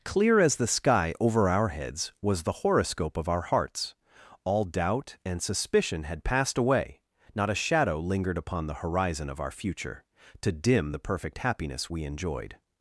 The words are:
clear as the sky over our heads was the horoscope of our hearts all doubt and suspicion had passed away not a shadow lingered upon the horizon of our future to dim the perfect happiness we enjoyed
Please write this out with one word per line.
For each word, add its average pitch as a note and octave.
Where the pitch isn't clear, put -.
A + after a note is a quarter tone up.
clear A3
as D#3+
the A#2+
sky F#2+
over A2
our G2
heads D2+
was G2
the G2+
horoscope G2
of E2
our F2
hearts -
all G#2
doubt F#2
and F2+
suspicion -
had D2+
passed C3
away B2+
not G2+
a G#2
shadow A2+
lingered F2+
upon D#2+
the D2+
horizon E2
of C#2
our C2+
future C#2
to G#2
dim D#2+
the D2
perfect E2+
happiness E2
we D#2+
enjoyed C#2+